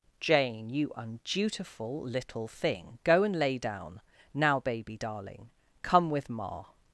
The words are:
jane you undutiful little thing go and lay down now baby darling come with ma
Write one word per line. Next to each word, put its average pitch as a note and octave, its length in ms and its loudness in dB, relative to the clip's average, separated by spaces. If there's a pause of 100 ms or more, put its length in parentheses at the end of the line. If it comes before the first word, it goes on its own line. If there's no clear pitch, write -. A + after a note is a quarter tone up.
(180)
jane B2 480 2
you C#3+ 280 0
undutiful B2+ 1040 -4
little A#2+ 460 -6
thing A2+ 560 -4
go E3+ 180 8
and G3+ 160 2
lay C3+ 220 2
down F#2+ 420 -6 (320)
now C#3+ 240 4
baby A2+ 380 -4
darling G#2+ 540 -8 (320)
come F3 280 6
with C#3+ 200 -2
ma F#2+ 380 -6 (260)